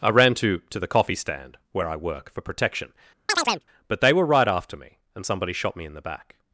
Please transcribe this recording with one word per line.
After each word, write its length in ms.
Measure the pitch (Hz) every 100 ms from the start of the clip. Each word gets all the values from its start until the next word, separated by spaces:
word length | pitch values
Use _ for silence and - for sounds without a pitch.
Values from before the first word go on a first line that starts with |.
I 60 | 107
ran 240 | 113 127
to 280 | 120 110 90 _
to 80 | 110
the 80 | 87
coffee 280 | 117 104
stand, 420 | 90 - 71 65 - _
where 160 | 95 85
I 80 | 80
work, 340 | 85 73 -
for 100 | -
protection, 540 | - - 117 - - _ _ _ - 381 269 214 _ _ _
but 120 | 107
they 120 | 131
were 140 | 170 165
right 220 | 143 110
after 280 | 92 - 71
me, 220 | 65 _ _ -
and 100 |
somebody 300 | 92 98 92
shot 240 | 87 104 -
me 100 | 80
in 80 |
the 80 | 76
back. 380 | 80 78 - - _